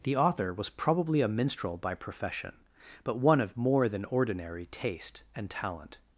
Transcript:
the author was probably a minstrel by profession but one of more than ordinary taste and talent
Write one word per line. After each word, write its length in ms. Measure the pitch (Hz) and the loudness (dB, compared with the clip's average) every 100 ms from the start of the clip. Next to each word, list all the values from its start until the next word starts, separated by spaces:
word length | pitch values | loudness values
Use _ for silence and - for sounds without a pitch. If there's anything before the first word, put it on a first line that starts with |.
the 120 | 127 | 0
author 380 | 135 165 170 92 | 2 2 2 -2
was 160 | 90 101 | -2 -6
probably 520 | - - 165 160 156 | -2 2 2 2 2
a 60 | 113 | 2
minstrel 500 | 110 135 - 92 87 | 2 0 0 -6 -4
by 180 | 92 | -4
profession 580 | 92 - - 101 - 92 - _ _ - - | -4 -8 -6 -6 -6 -10 -16 _ _ -20 -8
but 160 | - 117 | -4 4
one 220 | 135 151 | 6 6
of 160 | 101 117 | 4 0
more 300 | 123 139 120 | 2 4 4
than 180 | 101 | 0
ordinary 600 | 98 127 123 92 85 85 | -2 0 0 -2 -6 -8
taste 580 | 87 - 123 85 - - - | -10 -6 -6 -6 -12 -16 -14
and 140 | - 101 | -10 -8
talent 500 | - 101 82 76 - _ | -6 -6 -8 -14 -20 _